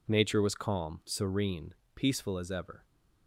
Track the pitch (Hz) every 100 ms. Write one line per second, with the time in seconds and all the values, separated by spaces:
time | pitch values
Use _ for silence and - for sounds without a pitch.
0 | - 107 104 107 104 - - 98 80 87
1 | - - 98 98 101 85 82 - _ -
2 | 135 127 - 92 87 92 82 - _ _
3 | _ _